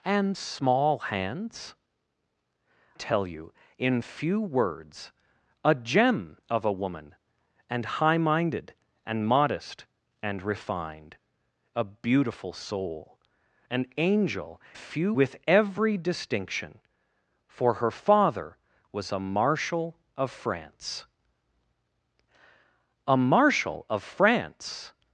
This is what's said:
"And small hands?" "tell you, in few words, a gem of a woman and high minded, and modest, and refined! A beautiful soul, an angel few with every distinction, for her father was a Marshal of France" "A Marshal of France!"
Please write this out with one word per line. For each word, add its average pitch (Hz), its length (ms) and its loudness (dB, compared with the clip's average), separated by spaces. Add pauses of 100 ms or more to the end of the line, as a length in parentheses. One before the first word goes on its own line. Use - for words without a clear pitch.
"And 196 320 2
small 135 600 2
hands?" 110 760 -6 (1160)
"tell 101 340 -2
you, 80 260 -12 (240)
in 127 260 0
few 170 380 -4
words, 104 760 -4 (520)
a 156 100 6
gem 123 640 0 (140)
of 113 160 0
a 101 120 0
woman 85 360 -6 (560)
and 120 160 -4
high 160 320 2
minded, 156 560 -2 (320)
and 110 200 -2
modest, 123 600 0 (360)
and 101 200 -4
refined! 85 760 -6 (580)
A 120 100 -2
beautiful 117 680 -2
soul, 90 680 -8 (520)
an 127 160 -2 (100)
angel 151 640 0 (140)
few 175 400 -4
with 131 240 2 (100)
every 208 500 4
distinction, 117 840 -6 (680)
for 120 340 2
her 117 80 4
father 135 680 2 (340)
was 101 200 -4
a 98 60 -2
Marshal 143 800 0 (200)
of 135 140 -2
France" - 800 -8 (2000)
"A 135 80 6
Marshal 131 760 4
of 107 140 -2
France!" - 880 0 (200)